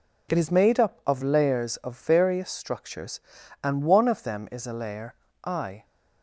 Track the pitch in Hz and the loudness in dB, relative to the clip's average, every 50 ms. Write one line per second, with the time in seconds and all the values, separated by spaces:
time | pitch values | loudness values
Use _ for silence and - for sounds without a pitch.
0 | _ _ _ _ _ _ 165 170 160 - 175 180 196 220 240 262 233 - _ _ | _ _ _ _ _ _ 0 0 0 2 4 4 4 4 4 4 2 0 _ _
1 | _ - 139 131 135 139 143 151 147 139 131 120 120 117 - - - 127 123 - | _ -2 -2 0 0 2 2 4 4 4 2 0 -2 -4 -8 -8 -10 -12 -12 -8
2 | - - 160 170 185 185 185 180 185 - - - - - 120 - _ - - - | 0 4 4 4 4 2 0 -4 -6 -8 -12 -12 -6 -6 -8 -8 _ -14 -12 -10
3 | 85 120 - - _ _ - - - - - _ - 143 139 143 143 156 185 208 | -10 -10 -12 -16 _ _ -20 -20 -20 -20 -16 _ -4 -4 -2 -2 2 4 4 6
4 | 240 247 220 - - 117 107 104 104 - - 123 - 123 117 117 117 107 104 107 | 6 2 -2 -2 -4 -8 -6 -6 -8 -12 -12 -10 -10 -8 -8 -8 -8 -8 -8 -10
5 | 110 117 _ _ _ _ _ _ - - 185 165 123 98 98 107 _ _ _ _ | -12 -14 _ _ _ _ _ _ -8 -6 -6 -6 -6 -8 -10 -14 _ _ _ _
6 | _ _ _ _ | _ _ _ _